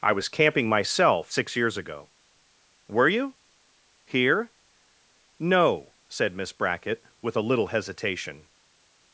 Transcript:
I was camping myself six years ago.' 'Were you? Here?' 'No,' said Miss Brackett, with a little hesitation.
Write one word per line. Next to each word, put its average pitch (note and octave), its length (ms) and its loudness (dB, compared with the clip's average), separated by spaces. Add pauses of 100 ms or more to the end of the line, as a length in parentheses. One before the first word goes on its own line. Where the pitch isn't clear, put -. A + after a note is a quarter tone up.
I G#2+ 100 2
was G2 160 -4
camping D3+ 380 2
myself G#2+ 600 2
six - 260 -4
years A#2 220 0
ago.' D2+ 320 -12 (800)
'Were A#2+ 220 4
you? B3+ 260 -2 (680)
Here?' D3 480 0 (880)
'No,' D#3 560 2 (140)
said G2 300 -2
Miss F#2+ 160 -8
Brackett, G2 500 -4 (180)
with A2+ 140 -6
a A2 120 0
little A#2 200 0
hesitation. F#2 800 -6 (680)